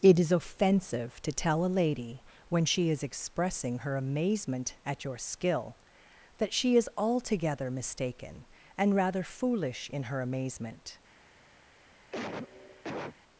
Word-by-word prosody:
It 190 -2 +11
is 175 -2 +4
offensive 180 - +2
to 155 - -2
tell 155 +4 +2
a 185 - +2
lady 145 -10 0 0.3
when 170 -2 +3
she 170 +1 +4
is 150 -3 0
expressing 140 -2 -2
her 140 +1 -3
amazement 135 - -1
at 140 0 -5
your 130 -4 -6
skill, 180 +9 -2 0.6
that - - 0
she 250 -2 +4
is 235 -2 +6
altogether 205 - 0
mistaken 125 0 -6 0.3
and 200 +1 +4
rather 190 -1 +3
foolish 185 - -2
in 140 0 -4
her 135 +2 -4
amazement. 125 -3 -6
155 Hz, 120 wpm, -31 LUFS, 130-185 Hz, 0.6 s, It